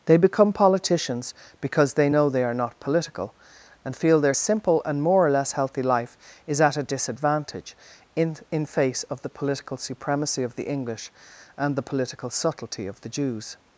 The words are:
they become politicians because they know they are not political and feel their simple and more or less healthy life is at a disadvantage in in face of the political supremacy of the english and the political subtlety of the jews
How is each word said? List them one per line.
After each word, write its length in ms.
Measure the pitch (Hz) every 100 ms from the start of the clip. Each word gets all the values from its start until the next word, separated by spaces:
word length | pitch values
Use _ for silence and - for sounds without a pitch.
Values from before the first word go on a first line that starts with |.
they 120 | - 165
become 340 | 180 - 208
politicians 800 | 202 196 190 - 175 - 120 - - - _
because 320 | 143 - 143
they 160 | - 143
know 240 | 147 147
they 140 | 131
are 100 | 123
not 240 | 120 120 -
political 560 | - 160 160 - 101 _ - - - _
and 120 | 127 131
feel 240 | 160 160
their 140 | 143
simple 520 | 131 - 214 190 165
and 180 | - 147
more 240 | 156 190
or 60 | 160
less 220 | 139 139
healthy 300 | - 135 -
life 340 | 127 123 120 _ - -
is 140 | - 143
at 160 | 151
a 80 | 147
disadvantage 920 | 131 135 - 123 147 151 143 92 - - - - _
in 220 | - 165 151 -
in 140 | 156
face 380 | 147 - 131 123
of 180 | - 127
the 80 | 139
political 480 | - 139 139 - 131
supremacy 680 | - 127 - 143 147 -
of 140 | 123 123
the 100 | -
english 460 | 143 120 110 - _ - - -
and 220 | - 143 135
the 100 | -
political 460 | 139 127 - 123
subtlety 560 | - 165 - 117 - 98
of 140 | 101
the 80 | 113
jews 480 | 143 139 110 - - _